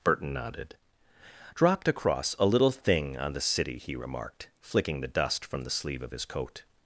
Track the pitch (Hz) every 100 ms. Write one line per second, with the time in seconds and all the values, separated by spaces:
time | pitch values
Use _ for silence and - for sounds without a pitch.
0 | 87 78 71 - 82 - - - _ _
1 | _ _ - - - - 170 190 - -
2 | - 67 - - 98 120 135 127 - 82
3 | 71 65 71 69 - - 69 62 - 64
4 | 64 62 57 _ - _ - 113 - 71
5 | 65 80 71 - - 73 64 - 78 65
6 | 62 62 - - 65 - _ _